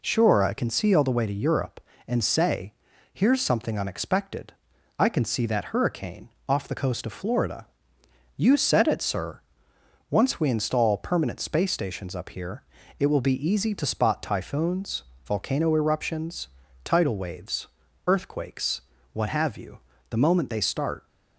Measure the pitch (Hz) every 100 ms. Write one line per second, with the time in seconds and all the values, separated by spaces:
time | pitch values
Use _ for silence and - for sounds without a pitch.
0 | - - 226 110 98 107 117 - 214 180
1 | 131 120 107 101 135 143 90 - _ _
2 | - 120 110 - 170 95 98 _ _ _
3 | _ - 214 262 - 117 117 107 98 -
4 | - 190 - 90 - _ _ _ _ -
5 | 170 - 117 - 113 107 - 240 220 -
6 | 90 85 - _ - 143 - 127 131 120
7 | 113 - 208 240 92 - - _ _ _
8 | _ _ _ - 185 285 - 156 226 -
9 | - 98 82 - _ _ _ _ _ _
10 | _ 156 254 - 151 113 - 127 113 104
11 | - 175 135 - - 156 190 - 95 -
12 | 92 95 - 90 90 101 _ - - -
13 | 147 147 131 131 151 208 214 202 - -
14 | 117 104 - 98 - 143 165 185 196 -
15 | - - - 104 - 139 160 156 151 156
16 | - 160 160 - - - _ - - 170
17 | 156 101 90 82 98 - - _ _ _
18 | - 190 - - 85 - - - _ _
19 | _ 107 107 151 156 101 - - _ _
20 | _ 113 151 180 127 113 - - 139 71
21 | _ _ _